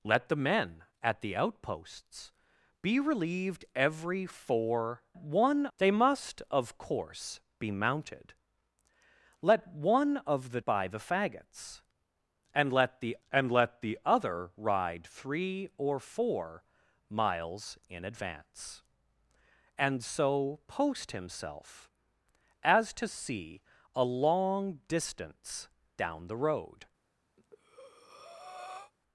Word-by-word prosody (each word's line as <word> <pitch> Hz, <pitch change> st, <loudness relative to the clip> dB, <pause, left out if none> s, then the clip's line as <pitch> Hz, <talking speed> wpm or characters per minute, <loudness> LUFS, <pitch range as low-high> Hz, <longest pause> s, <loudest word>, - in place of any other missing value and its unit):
Let 120 Hz, +4 st, +3 dB
the 160 Hz, -, +3 dB
men 90 Hz, -, +1 dB, 0.2 s
at -, -, +1 dB
the -, -, -5 dB
outposts -, -, -5 dB, 0.5 s
be 220 Hz, +9 st, +3 dB
relieved 185 Hz, -, -1 dB
every 160 Hz, +7 st, +1 dB
four 115 Hz, -6 st, -1 dB
one. 235 Hz, -, +3 dB
They 190 Hz, +1 st, +7 dB
must, 255 Hz, +7 st, +3 dB
of 125 Hz, -5 st, 0 dB
course, -, -, -6 dB, 0.2 s
be 110 Hz, -, -4 dB
mounted. 120 Hz, +9 st, -2 dB, 1.1 s
Let 210 Hz, +3 st, +5 dB
one 235 Hz, -, +3 dB
of 140 Hz, -, -1 dB
the 120 Hz, 0 st, -3 dB
by 95 Hz, -2 st, +2 dB
the 110 Hz, -, -8 dB
faggots, 180 Hz, -, -4 dB, 0.7 s
and 145 Hz, -2 st, +4 dB
let 130 Hz, 0 st, +4 dB
the 120 Hz, -1 st, -4 dB
and 135 Hz, -2 st, +4 dB
let 120 Hz, 0 st, +4 dB
the 110 Hz, -1 st, -4 dB
other 90 Hz, +1 st, +2 dB
ride 95 Hz, -6 st, -1 dB
three 185 Hz, +7 st, -4 dB
or 140 Hz, 0 st, 0 dB
four 135 Hz, -, -3 dB, 0.5 s
miles 105 Hz, -3 st, -2 dB
in 90 Hz, 0 st, -12 dB
advance, 95 Hz, -7 st, -9 dB, 0.9 s
and 135 Hz, -3 st, +2 dB
so 140 Hz, +1 st, +1 dB
post 280 Hz, -1 st, -1 dB
himself 90 Hz, -7 st, -11 dB, 0.7 s
as 220 Hz, 0 st, +6 dB
to 230 Hz, -, -3 dB
see 100 Hz, -, -8 dB, 0.3 s
a 130 Hz, -, +4 dB
long 175 Hz, +7 st, +2 dB
distance 165 Hz, -2 st, -5 dB, 0.3 s
down 85 Hz, +1 st, -4 dB
the 110 Hz, +1 st, -7 dB
road. 155 Hz, +3 st, -2 dB
135 Hz, 105 wpm, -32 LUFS, 110-185 Hz, 1.1 s, They